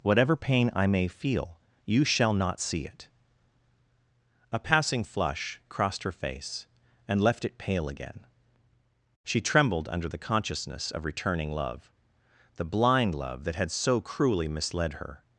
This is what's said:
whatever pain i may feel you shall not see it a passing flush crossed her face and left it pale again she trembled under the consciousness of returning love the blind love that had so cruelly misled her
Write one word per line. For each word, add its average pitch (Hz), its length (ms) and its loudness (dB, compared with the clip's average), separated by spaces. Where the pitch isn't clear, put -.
whatever 123 320 6
pain 123 380 2
i 95 140 4
may 95 200 4
feel 90 520 -4
you 117 180 4
shall 113 300 4
not 95 260 0
see 80 260 -4
it - 220 -16
a 117 60 -2
passing 139 460 2
flush - 680 -2
crossed 98 320 -2
her 95 100 -2
face - 540 -8
and 101 140 4
left 117 240 4
it - 140 -6
pale 90 280 -2
again 71 380 -10
she - 160 0
trembled 98 480 2
under 82 200 -2
the - 80 -8
consciousness 78 720 -4
of 78 160 -8
returning 80 480 -2
love 69 400 -8
the - 100 -4
blind 113 500 2
love 65 300 -6
that 82 100 -2
had 92 160 -2
so 123 300 2
cruelly 104 440 0
misled 78 480 -2
her - 300 -12